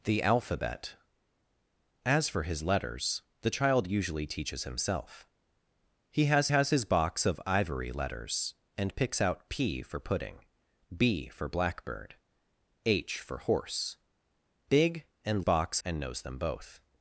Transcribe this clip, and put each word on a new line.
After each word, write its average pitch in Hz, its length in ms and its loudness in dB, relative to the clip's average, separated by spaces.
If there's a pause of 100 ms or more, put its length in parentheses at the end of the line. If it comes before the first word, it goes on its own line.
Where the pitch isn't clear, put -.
The 107 200 2
Alphabet. 80 720 0 (1120)
As 147 200 2
for - 140 -2
his 76 220 -4
letters, 71 580 -2 (200)
the 113 100 0
child 131 360 2
usually 90 380 0
teaches - 380 -6
himself. - 640 -4 (840)
He 151 160 2
has 143 220 4
has 143 220 4
his 131 160 2
box 82 400 2
of 90 200 2
ivory 80 460 0
letters, 58 640 -6 (220)
and 98 180 -2
picks - 260 -2
out 92 280 0
p 80 340 -2
for - 160 -8
pudding, - 400 -4 (580)
b 87 300 2
for 71 220 -6
blackbird, 87 680 -4 (680)
h - 340 0
for 65 200 -10
horse, - 580 -2 (720)
big 160 360 4 (200)
and 107 200 0
box, 85 440 2
and 82 160 -2
knows 65 220 -6
them 65 140 -8
both. - 460 -6 (180)